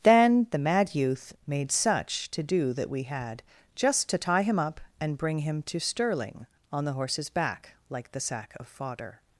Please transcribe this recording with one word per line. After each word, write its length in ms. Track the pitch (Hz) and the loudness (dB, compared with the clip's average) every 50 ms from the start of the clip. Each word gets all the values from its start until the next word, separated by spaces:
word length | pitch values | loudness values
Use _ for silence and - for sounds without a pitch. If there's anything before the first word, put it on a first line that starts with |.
| - | 8
Then 440 | 208 226 233 233 233 240 240 233 - | 8 8 10 8 8 6 4 4 2
the 60 | - | 0
mad 380 | 147 139 151 175 196 202 170 - | 0 0 2 4 2 2 2 2
youth 380 | 147 135 131 131 - - - - _ _ | 0 2 2 0 -2 -6 -18 -20 _ _
made 260 | - 143 143 143 139 | -4 -4 -2 -2 0
such 640 | - - - 233 196 117 - - - - - - | -2 0 2 2 0 0 -2 -4 -6 -8 -6 -6
to 120 | - - | -6 -6
do 300 | 151 147 185 180 147 127 | -2 0 2 2 2 2
that 160 | 120 135 - - | 0 -2 -4 -4
we 140 | 135 135 | -4 -6
had 400 | 131 123 143 135 123 117 113 117 _ _ - - _ _ _ | -6 -6 -6 -6 -6 -6 -8 -10 _ _ -20 -20 _ _ _
just 340 | - - 269 269 - - - | 0 0 2 2 0 -2 -2
to 100 | - 180 | -2 -2
tie 240 | - 175 175 185 | 0 2 2 2
him 160 | 202 220 220 180 | 2 2 2 0
up 220 | 151 156 160 - - - _ _ | 0 -2 -4 -10 -16 -18 _ _
and 160 | 156 156 147 | -4 -4 -2
bring 220 | 135 165 160 156 156 | -2 -2 -2 -2 -2
him 240 | 147 156 151 151 | -2 -2 -4 -4
to 160 | 143 - - 170 | -4 -4 -6 -4
Stirling 680 | - - - - 240 240 196 143 110 101 - - - _ _ _ _ _ | -4 -4 -2 -2 0 0 0 -2 -4 -6 -8 -14 -18 _ _ _ _ _
on 140 | - 143 147 | -4 -2 -2
the 80 | 147 | -2
horse's 360 | 135 135 135 131 - - 147 - | -2 -4 -4 -4 -4 -6 -6 -4
back 440 | _ 180 160 127 95 - - - - _ _ _ | _ -2 -2 -2 -4 -6 -14 -20 -20 _ _ _
like 220 | 139 123 120 - | -10 -10 -10 -8
the 100 | - 135 | -8 -8
sack 340 | - - 135 113 107 - - - | -6 -6 -6 -8 -8 -12 -16 -16
of 100 | 120 - | -16 -16
fodder." 520 | - - 139 131 123 - 117 95 - _ _ _ _ | -12 -10 -8 -8 -8 -10 -12 -14 -14 _ _ _ _